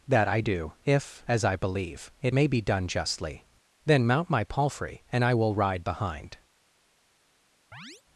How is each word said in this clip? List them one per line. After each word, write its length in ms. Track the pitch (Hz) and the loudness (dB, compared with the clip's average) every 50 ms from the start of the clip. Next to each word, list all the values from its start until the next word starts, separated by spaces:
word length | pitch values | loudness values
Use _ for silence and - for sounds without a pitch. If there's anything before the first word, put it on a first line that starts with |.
| _ | _
That 200 | 135 135 113 104 | 2 4 4 4
I 140 | 98 101 117 | 4 2 0
do, 340 | 110 117 95 85 80 76 - _ _ | 0 0 -2 -2 -4 -8 -10 _ _
if, 400 | 143 139 143 - - - - - - | 0 0 0 0 -4 -18 -14 -4 -2
as 160 | 120 113 110 | 0 2 2
I 120 | 101 95 | 0 0
believe, 560 | 90 - 95 92 98 92 82 - - - - - _ | 0 -2 -2 -2 -2 -4 -6 -8 -14 -16 -18 -12 _
it 140 | - 127 | -2 0
may 140 | 127 135 147 | 2 2 2
be 140 | 147 131 120 | 4 2 0
done 260 | 101 - 104 95 92 90 | 2 0 0 0 0 -2
justly. 560 | - 90 82 - - - 90 78 69 - _ _ _ _ _ _ _ _ _ | -2 -4 -2 -4 -4 -6 -6 -8 -8 -12 _ _ _ _ _ _ _ _ _
Then 220 | 151 156 131 120 | 4 4 4 6
mount 220 | 117 123 147 175 - | 4 2 2 2 0
my 160 | 160 117 104 | 0 0 0
palfrey, 600 | _ - 143 143 143 - - 90 78 - - - _ | _ -2 -2 -2 -2 -2 -6 -10 -10 -10 -16 -10 _
and 140 | - 123 120 | 0 2 2
I 100 | 120 127 | 4 4
will 200 | 113 113 110 104 | 2 2 2 2
ride 300 | 104 101 98 95 90 87 | 2 2 2 0 -2 -4
behind. 540 | 101 85 - 110 92 78 73 - - - - _ _ _ _ _ _ _ _ _ _ _ _ _ _ _ _ _ _ _ _ _ _ _ _ _ _ - 131 180 254 349 453 _ _ _ | -6 -4 -4 -4 -6 -6 -8 -12 -16 -18 -20 _ _ _ _ _ _ _ _ _ _ _ _ _ _ _ _ _ _ _ _ _ _ _ _ _ _ -20 -20 -18 -18 -20 -20 _ _ _